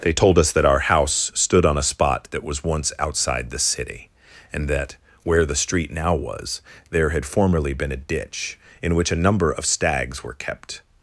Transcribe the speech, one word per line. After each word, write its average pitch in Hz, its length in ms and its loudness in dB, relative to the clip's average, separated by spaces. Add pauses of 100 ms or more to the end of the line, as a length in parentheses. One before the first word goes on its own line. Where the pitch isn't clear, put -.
They 85 120 0
told 90 260 6
us 80 120 4
that 76 140 4
our 69 140 6
house - 540 2
stood - 320 4
on 76 120 4
a 69 60 0
spot - 480 0
that - 120 -6
was 73 200 -8
once 78 340 -2
outside 64 540 -4
the 60 80 -8
city, - 500 -4 (420)
and 76 160 -4
that, 71 280 -4 (300)
where 82 200 4
the - 120 -2
street 82 340 -2
now 80 240 0
was, 58 460 -8 (300)
there 80 180 2
had 78 160 -2
formerly 82 480 2
been 71 180 -4
a 71 60 -6
ditch, - 600 -8 (220)
in 85 140 0
which 85 160 2
a 82 60 0
number 87 340 2
of - 140 -6
stags 67 580 -2
were 58 120 -10
kept. - 480 -12 (200)